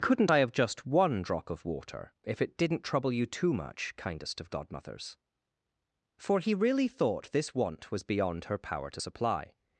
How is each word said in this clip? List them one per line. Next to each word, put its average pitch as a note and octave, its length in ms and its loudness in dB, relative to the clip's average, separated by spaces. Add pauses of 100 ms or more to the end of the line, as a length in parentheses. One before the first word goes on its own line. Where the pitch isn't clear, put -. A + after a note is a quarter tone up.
"Couldn't A#3 300 4
I D#3 100 8
have B2+ 140 4
just - 340 0
one C#3 360 4
drop F2 280 -2
of E2 140 -6
water, C#2 480 -6 (100)
if - 180 -4
it - 160 0
didn't D#3+ 260 0
trouble C3+ 300 0
you A#2+ 140 2
too F3 260 0
much, - 440 -4
kindest - 440 -6
of E2+ 100 -10
godmothers?" - 640 -10 (1000)
For G3 240 2
he G#3+ 140 2
really B3+ 340 2
thought G#2+ 420 0
this - 240 -2
want G2 360 -2
was G2+ 120 -4
beyond F#2 420 0
her G#2 140 -2
power C#2+ 320 -6
to - 100 -12
supply. F2+ 560 -4 (260)